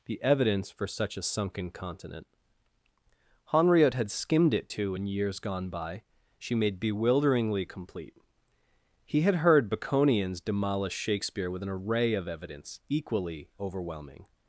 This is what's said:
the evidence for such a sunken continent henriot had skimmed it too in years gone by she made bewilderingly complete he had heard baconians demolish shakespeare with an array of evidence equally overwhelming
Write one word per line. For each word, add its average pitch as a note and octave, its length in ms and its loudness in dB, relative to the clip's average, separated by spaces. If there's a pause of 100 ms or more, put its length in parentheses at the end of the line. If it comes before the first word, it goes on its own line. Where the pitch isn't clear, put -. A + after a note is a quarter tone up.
the - 160 -6
evidence A#2+ 480 2
for - 180 -8
such - 300 -6
a G2 40 -8
sunken F#2+ 500 -6
continent F2 560 -12 (1200)
henriot D#3+ 420 6
had A#2+ 160 -2
skimmed D#3+ 440 2
it F#2+ 160 -2
too G2 280 -4
in G2 140 -4
years G2 320 -2
gone F#2 300 -4
by F2 340 -8 (360)
she - 160 -4
made G#2 240 0
bewilderingly A2+ 840 2
complete - 480 -12 (920)
he D3+ 160 0
had F#3 160 2
heard D3+ 320 6
baconians G#2+ 720 2
demolish G2 520 -2
shakespeare G2+ 560 -4
with F#2 140 -4
an G2 60 -4
array A2 440 0
of F#2+ 140 -2
evidence D#2+ 640 -10
equally F#2 600 -2 (120)
overwhelming E2+ 640 -8 (240)